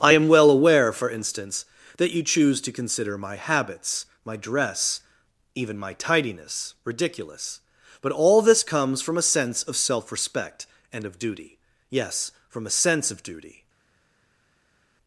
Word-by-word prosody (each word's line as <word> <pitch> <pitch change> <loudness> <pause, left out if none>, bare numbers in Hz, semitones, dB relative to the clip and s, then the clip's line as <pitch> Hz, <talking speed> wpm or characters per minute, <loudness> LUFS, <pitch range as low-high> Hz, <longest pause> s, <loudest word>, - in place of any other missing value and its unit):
I 150 - +10
am 155 0 +6
well 155 -2 +9
aware, 145 -4 +5
for 125 - -3
instance, 105 -3 -6 0.3
that 175 0 +1
you 170 - -2
choose 145 -4 +2
to 130 - -6
consider 115 -4 -5
my 100 0 -11
habits, - - -3 0.2
my 110 -1 -10
dress, 105 - -2 0.5
even 110 -5 -7
my 95 -1 -10
tidiness, 120 - -2
ridiculous; - - -7 0.4
but - - -2
all 195 +8 +5
this 225 0 +7
comes 135 -4 -1
from 160 +5 -4
a 170 - +2
sense 150 -8 +2
of - - -9
self - - 0
respect - - -5 0.3
and 110 - -9
of 95 -4 -13
duty 110 0 -9 0.3
yes, - - -3 0.2
from 115 -3 -11
a - - 0
sense 165 -4 +3
of 105 -5 -11
duty. - - -17
130 Hz, 150 wpm, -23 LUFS, 110-160 Hz, 0.5 s, I